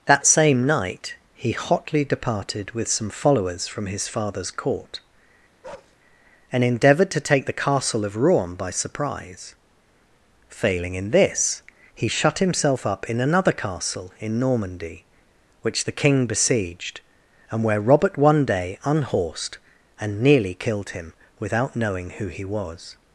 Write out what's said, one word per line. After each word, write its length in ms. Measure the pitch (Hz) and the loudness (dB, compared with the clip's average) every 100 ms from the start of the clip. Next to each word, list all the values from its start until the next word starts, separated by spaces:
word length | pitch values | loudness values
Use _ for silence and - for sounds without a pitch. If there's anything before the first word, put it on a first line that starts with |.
That 200 | - 143 | 6 4
same 400 | - - 156 123 | 6 6 6 4
night, 500 | 131 151 92 - - - _ | 2 0 -2 -6 -14 -18 _
he 200 | - 120 | -6 -4
hotly 520 | - - 170 - 151 | -4 0 -2 0 -2
departed 680 | 139 131 - 107 - 107 98 | 0 -2 -2 -4 -4 -8 -6
with 160 | 117 107 | -6 -4
some 240 | - 107 | -4 -4
followers 560 | - 147 135 90 87 - | 0 2 4 0 -6 -8
from 180 | - | -6
his 220 | 101 98 - | -6 -6 -6
father's 420 | 117 104 98 90 | -4 -4 -6 -8
court, 500 | - 143 107 - - _ _ _ _ _ _ - - _ _ _ _ _ _ _ | -6 -4 -4 -6 -18 _ _ _ _ _ _ -18 -18 _ _ _ _ _ _ _
and 140 | 127 | 0
endeavoured 480 | 123 117 139 143 190 | 2 6 6 6 4
to 80 | 151 | 0
take 280 | - 139 | 2 0
the 140 | 123 - | 0 -2
Castle 460 | - 139 - 113 | 0 0 0 -2
of 120 | 104 104 | -2 2
Rouen 380 | 151 160 90 | 4 4 0
by 140 | 90 92 | -6 -6
surprise. 880 | - - - 143 87 92 90 - _ _ _ _ _ _ _ _ _ _ | -6 -8 -4 -6 -6 -10 -18 -20 _ _ _ _ _ _ _ _ _ _
Failing 440 | - 110 90 87 | -4 -2 -2 -4
in 160 | 92 101 | -6 2
this, 540 | 165 185 - - - - _ - | 4 4 2 -4 -6 -14 _ -20
he 120 | - 117 | -4 -2
shut 300 | - 156 - | 2 0 2
himself 480 | 185 - 151 131 | 0 2 0 0
up 240 | 113 98 - | -2 -4 -4
in 120 | 117 | -2
another 340 | 131 180 185 | 2 2 2
Castle 580 | - 104 85 - - 90 - | -2 -6 -6 -8 -8 -12 -10
in 200 | 110 113 | -4 -2
Normandy, 640 | 131 123 95 90 82 82 _ _ _ _ _ _ | 0 0 -2 -8 -12 -14 _ _ _ _ _ _
which 240 | 117 - - | -4 -4 -6
the 120 | - | 0
King 280 | 143 139 120 | 2 4 2
besieged, 720 | 107 - 123 87 87 - - _ _ _ _ _ | 0 0 0 -2 -8 -12 -14 _ _ _ _ _
and 140 | 113 | -2
where 160 | 110 104 | 0 0
Robert 380 | 107 151 196 - | 4 4 4 4
one 260 | 147 151 | 4 4
day 340 | 123 95 90 101 | 2 0 -4 -4
unhorsed 760 | 139 156 127 113 85 - - - _ _ _ - | 0 0 0 0 -2 -6 -12 -12 _ _ _ -8
and 180 | 107 101 | -6 2
nearly 340 | 135 143 95 | 6 6 4
killed 360 | 90 120 104 98 | -4 -4 -4 -6
him 240 | 90 82 _ _ _ | -12 -12 _ _ _
without 380 | 107 113 135 117 | -2 0 -2 -2
knowing 320 | 110 92 90 | -2 -2 -6
who 160 | - 101 | -8 -8
he 180 | 98 | -8
was. 520 | 95 107 87 85 - - _ | -6 -6 -6 -12 -18 -20 _